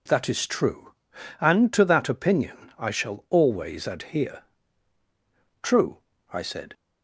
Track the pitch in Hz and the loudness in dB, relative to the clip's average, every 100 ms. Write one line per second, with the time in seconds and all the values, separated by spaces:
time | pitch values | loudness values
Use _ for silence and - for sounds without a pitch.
0 | - 139 - 110 - - 123 - - _ | 0 -2 0 -4 -6 -2 -2 -2 -18 _
1 | _ - - - 156 185 240 - 185 160 | _ -20 -20 0 2 4 4 4 4 4
2 | - 123 170 185 98 - - - 113 107 | 2 -2 0 0 -2 -10 -20 -8 -6 -6
3 | 117 104 _ 175 143 98 82 85 - 90 | -8 -10 _ 2 2 0 -8 -8 -10 -10
4 | - 156 135 - _ _ _ _ _ _ | -8 -6 -6 -8 _ _ _ _ _ _
5 | _ _ _ _ _ _ - 240 82 - | _ _ _ _ _ _ 2 2 2 -4
6 | _ _ _ 90 - 78 73 - _ _ | _ _ _ -10 -8 -12 -14 -20 _ _